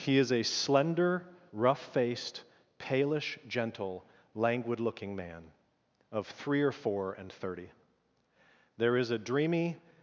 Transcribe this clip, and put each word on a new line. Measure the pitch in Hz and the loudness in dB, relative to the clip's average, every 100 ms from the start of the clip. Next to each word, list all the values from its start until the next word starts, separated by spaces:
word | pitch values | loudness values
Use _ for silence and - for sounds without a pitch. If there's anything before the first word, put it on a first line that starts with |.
He | - 135 | 4 4
is | 120 | 6
a | 123 | 4
slender, | 107 - - 139 156 165 180 180 - - - | 2 -2 4 4 4 2 2 0 -6 -20 -14
rough | 107 123 143 | 2 2 2
faced, | - 139 120 117 - - - _ _ _ | 0 0 0 -2 -8 -12 -20 _ _ _
palish, | - 131 143 151 - - 117 | -2 0 2 0 -4 -10 -6
gentle, | 127 113 - 98 92 - - _ | -4 -4 -4 -8 -8 -14 -20 _
languid | 107 117 123 117 117 | 0 2 2 -2 -2
looking | 117 - 98 98 | -2 -4 -8 -8
man, | 87 85 82 _ _ _ _ _ _ | -8 -14 -18 _ _ _ _ _ _
of | 110 | -6
three | 95 - 143 143 | -6 -8 -2 2
or | 143 | 2
four | - 117 101 95 | 0 -2 -2 -4
and | 101 95 | -8 -14
thirty. | - 95 87 90 - _ _ _ _ _ _ _ _ _ - | -10 -8 -8 -12 -20 _ _ _ _ _ _ _ _ _ 0
There | 113 123 | 2 4
is | 117 | 2
a | 113 | -2
dreamy | 110 135 160 170 170 165 - - | 0 0 2 2 0 -4 -16 -20